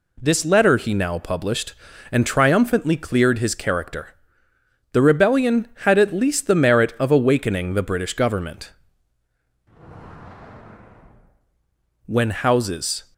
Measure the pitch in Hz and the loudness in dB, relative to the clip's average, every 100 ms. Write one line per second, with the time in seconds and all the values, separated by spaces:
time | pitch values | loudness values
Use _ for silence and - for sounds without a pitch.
0 | _ - 127 165 156 196 220 120 117 101 | _ -6 -2 -2 2 2 4 2 0 -2
1 | 87 85 - 90 95 120 - - - - | -4 -6 -6 -6 -4 -6 -8 -16 -20 -20
2 | - 120 117 - 135 180 240 233 147 170 | -4 -2 0 2 2 2 2 0 0 -4
3 | - 123 123 117 117 - - 87 82 78 | -2 2 2 2 -4 -4 -4 -4 -6 -14
4 | - _ _ _ _ _ _ _ _ 120 | -14 _ _ _ _ _ _ _ _ 2
5 | 143 151 202 269 247 233 220 - - 196 | 4 4 2 2 0 -2 -4 -4 2 2
6 | 202 180 262 294 - 180 127 120 113 - | 2 0 -2 -2 0 2 4 4 2 -2
7 | 135 147 123 143 113 95 90 98 90 92 | 2 2 4 0 0 -4 -2 -4 -2 -6
8 | 90 - 120 101 85 - - _ _ _ | -6 -2 -2 -2 -8 -14 -20 _ _ _
9 | _ _ _ _ _ _ _ _ - - | _ _ _ _ _ _ _ _ -20 -20
10 | - - - - - - - - - - | -20 -20 -20 -20 -20 -20 -20 -20 -20 -20
11 | - _ _ _ _ _ _ _ _ _ | -20 _ _ _ _ _ _ _ _ _
12 | - 113 113 98 127 123 107 82 - - | -6 -2 -2 -2 0 0 0 -8 -8 -10
13 | - | -12